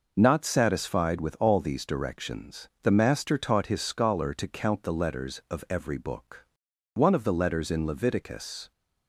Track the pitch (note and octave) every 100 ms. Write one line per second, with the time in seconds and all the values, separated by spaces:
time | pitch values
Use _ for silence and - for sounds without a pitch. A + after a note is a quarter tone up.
0 | _ - A#2+ D#3 - - A2+ F#2 - F#2
1 | E2 E2+ D#2 - A2 G2 D2+ C2+ - C#2
2 | C2+ - - A1 A1 - - _ A2+ G2+
3 | A2+ C#3+ - D3 - G#2+ - G2+ - -
4 | A2+ F#2+ C#2+ D2+ F#2+ - A2 G#2 - E2
5 | E2+ B1+ C2 - _ D#2+ - F2+ D2 C#2
6 | - A1+ _ - _ _ _ _ _ -
7 | E3 F3 G#2+ E2+ F2+ E2 D#2 E2 D#2 C#2+
8 | B2 A2 - A1 - - - _ _ _